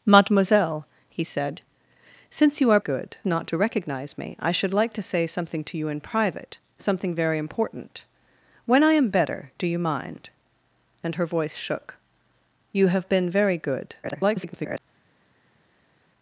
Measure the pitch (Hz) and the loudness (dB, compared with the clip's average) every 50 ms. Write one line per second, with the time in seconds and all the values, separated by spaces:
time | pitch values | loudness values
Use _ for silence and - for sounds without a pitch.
0 | _ 208 202 202 196 - 208 196 190 - 220 208 185 165 156 151 151 _ _ _ | _ 8 8 8 8 8 4 4 6 6 4 4 4 2 -2 -6 -8 _ _ _
1 | _ _ _ - 165 - - 147 143 143 156 - _ _ _ _ _ _ _ _ | _ _ _ -6 -6 -4 -2 -4 -4 -4 -6 -10 _ _ _ _ _ _ _ _
2 | _ - - - _ _ - - 302 294 294 - 277 240 214 202 - - 135 131 | _ -20 -20 -20 _ _ 0 2 2 2 4 2 4 4 4 4 2 0 -4 -4
3 | - - - - _ 190 170 165 - - - 160 196 220 - 208 - 156 139 131 | -4 -10 -14 -6 _ 0 0 0 -2 -4 0 0 0 0 0 -4 -4 -4 -8 -6
4 | 135 147 - - - - - - - 160 175 - - 185 190 202 226 240 - 220 | -8 -10 -10 -10 -10 -10 -8 -2 -2 0 0 0 -2 0 0 0 0 0 -2 -8
5 | 196 - - 170 170 160 - 185 170 - - 156 151 - - 160 156 156 147 151 | -6 -2 -2 -2 -2 -2 -2 -6 -6 -4 -6 -6 -6 -6 -6 -4 -4 -4 -4 -6
6 | - - - 220 220 190 160 - - _ - - _ _ _ _ - 208 190 180 | -8 -4 -2 0 0 0 -2 -6 -12 _ -16 -18 _ _ _ _ -2 -2 -2 0
7 | - 185 170 160 165 160 160 156 151 156 - - 220 - - 123 - - _ - | -2 -4 -2 0 0 0 0 0 -4 -4 -2 -4 -4 -4 -4 -12 -14 -14 _ -18
8 | - _ _ _ _ _ _ _ _ _ _ _ _ - 240 277 302 311 311 311 | -18 _ _ _ _ _ _ _ _ _ _ _ _ 2 4 4 6 4 4 4
9 | 269 208 175 185 139 - - - - 131 _ - 185 175 170 175 175 165 147 127 | 2 2 2 2 0 0 -2 -8 -10 -16 _ -6 -4 -2 -2 -2 -2 -2 -2 -4
10 | - - - - - - _ _ _ _ _ _ _ _ _ _ _ _ _ _ | -6 -10 -12 -14 -18 -20 _ _ _ _ _ _ _ _ _ _ _ _ _ _
11 | - 165 165 170 175 160 175 165 156 151 - - - - 139 - _ - - _ | -8 -6 -2 -2 -4 -2 0 -2 -2 -2 -6 -8 -6 -6 -6 -6 _ -16 -20 _
12 | _ _ _ _ _ _ _ _ _ _ _ _ _ _ - 196 190 185 180 190 | _ _ _ _ _ _ _ _ _ _ _ _ _ _ 2 2 4 4 4 0
13 | 180 _ 196 185 180 175 170 202 208 202 180 165 - 147 131 - - - - - | 0 _ 0 0 0 2 2 2 2 2 0 -2 -2 -4 -4 -4 -6 -12 -16 -12
14 | - - - 143 190 202 214 208 - 165 - - 160 - - - _ _ _ _ | -10 -10 -6 -2 0 0 0 -2 -6 -10 -10 -10 -8 -8 -8 -10 _ _ _ _
15 | _ _ _ _ _ _ _ _ _ _ _ _ _ _ _ _ _ _ _ _ | _ _ _ _ _ _ _ _ _ _ _ _ _ _ _ _ _ _ _ _
16 | _ _ _ _ | _ _ _ _